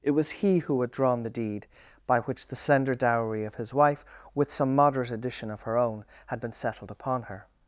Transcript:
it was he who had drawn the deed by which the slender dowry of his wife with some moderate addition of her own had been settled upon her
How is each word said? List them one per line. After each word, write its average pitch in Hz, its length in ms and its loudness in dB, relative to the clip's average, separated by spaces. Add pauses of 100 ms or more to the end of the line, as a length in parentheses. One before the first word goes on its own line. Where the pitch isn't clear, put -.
it 151 80 2
was 147 200 2
he 190 280 2
who 139 220 0
had 123 100 -2
drawn 123 320 2
the 113 80 -4
deed 110 380 -6 (400)
by 123 140 4
which - 260 -6
the - 80 -10
slender 135 400 2
dowry 117 500 0
of 107 100 -10
his 117 200 -8
wife 147 300 2 (280)
with 143 160 2
some 135 260 0
moderate 135 360 4
addition 113 400 -6
of 107 120 -10
her 113 140 -2
own 110 280 0 (220)
had 117 120 -6
been 113 140 -8
settled 107 380 -6
upon 127 320 -4
her 98 240 -14 (200)